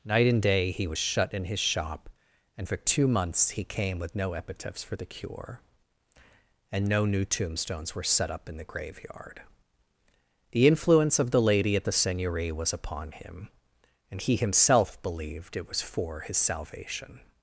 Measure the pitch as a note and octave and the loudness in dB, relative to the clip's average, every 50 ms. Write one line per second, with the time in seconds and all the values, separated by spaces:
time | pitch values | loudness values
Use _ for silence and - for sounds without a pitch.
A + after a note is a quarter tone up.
0 | _ G#2+ G#2 A#2 A#2+ B2 A#2+ A2+ G2+ G2+ G2 F#2+ F2+ F#2 F#2 - G2 E2 D#2+ - | _ 2 4 4 6 6 4 4 4 4 4 4 2 0 -2 -2 -4 -4 -2 -4
1 | - - - A2+ F#2+ - - G2 F#2 E2+ F2 - - - - F2+ D#2 D#2 D#2 - | -4 -2 0 0 0 0 -2 -6 -4 -4 -4 -2 -2 0 0 -2 -2 -4 -8 -10
2 | _ - - _ _ _ _ _ _ _ _ - G2 - G#2 - _ - - D3 | _ -18 -20 _ _ _ _ _ _ _ _ -10 -4 -4 -4 -2 _ 0 2 4
3 | C#3+ C3 A#2+ G2+ F2+ F2 E2+ - - - - - F#2+ - - - G2+ F#2+ F#2 F2 | 4 4 4 2 2 0 0 -2 -2 0 -2 -6 -6 -4 -4 -2 -2 -2 -2 -4
4 | F2 E2+ - G2+ F#2+ F#2 F2 E2 - - - - - G2+ F#2 - - - - E2 | -6 -4 -2 -2 -2 -2 -4 -6 -8 -10 -12 -10 -10 -10 -10 -10 -8 -8 -8 -8
5 | - - - - - - - - - - B2 - _ _ _ _ _ _ _ _ | -8 -12 -10 -12 -10 -10 -10 -10 -10 -12 -12 -14 _ _ _ _ _ _ _ _
6 | _ _ _ - - - - _ _ _ _ _ _ _ - G2 G2+ G2+ G#2 G#2+ | _ _ _ -20 -20 -20 -20 _ _ _ _ _ _ _ -2 0 2 2 4 4
7 | G#2+ G#2 G2+ G2 G2 - - - G2+ E2 E2 D#2 - - F#2 D#2+ D#2+ - - F2+ | 4 2 2 2 0 0 0 -2 -2 -4 -4 -6 -6 -6 -6 -6 -6 -8 -8 -4
8 | E2 - - - F2+ D#2+ D#2+ D#2+ - - D#2+ D#2 D#2+ - - - D#2 D#2 - - | -2 0 2 2 2 0 -2 -8 -8 -10 -12 -12 -12 -10 -10 -8 -8 -8 -12 -14
9 | - - - - - - - - - - - _ _ _ _ _ _ _ _ _ | -16 -14 -14 -14 -14 -14 -16 -18 -20 -20 -20 _ _ _ _ _ _ _ _ _
10 | _ _ _ _ _ _ _ _ _ _ - A#2 B2 D3 D#3+ D#3 - E3+ E3 D#3 | _ _ _ _ _ _ _ _ _ _ 4 8 8 8 8 6 6 6 6 8
11 | D3+ D3+ - - C3 B2 C3+ B2+ A2+ G#2+ G#2 G2+ G2+ G#2 G2+ G2 - G#2 F#2+ - | 6 4 2 0 0 4 4 4 6 6 4 4 4 2 0 0 0 0 0 0
12 | - G2 F2+ F2+ F#2 F2+ E2+ E2 E2 E2+ D#2+ D#2+ E2 - - D#2+ - - D2+ D2 | 0 0 0 0 -2 -2 0 -2 -2 -2 -4 -2 -4 -4 -4 -6 -8 -8 -6 -6
13 | D#2 D2+ - - - - D#2+ E2 G2+ - _ _ _ _ _ _ _ _ _ _ | -8 -10 -12 -14 -16 -16 -14 -14 -16 -16 _ _ _ _ _ _ _ _ _ _
14 | _ _ - F#2+ - - B2 G2+ A#2 G#2 F#2 - - - C3+ A#2+ G2 - - - | _ _ -10 -4 0 0 0 2 2 2 2 2 4 6 6 6 4 2 -4 -8
15 | - F#2+ E2+ E2 D#2 D2+ D2+ D#2+ F2 - - F#2 E2+ - - - - - - - | -6 -6 -6 -6 -8 -8 -8 -10 -12 -10 -10 -10 -8 -6 -8 -8 -8 -6 -4 -4
16 | F2+ E2 D#2 D#2 - - G2 - - - E2+ D#2 D#2 - - - - - - - | -4 -4 -6 -10 -8 -4 -2 -2 0 -2 -2 -4 -6 -10 -12 -14 -10 -10 -10 -10
17 | - - A#2 B2 - _ _ _ | -10 -14 -18 -20 -20 _ _ _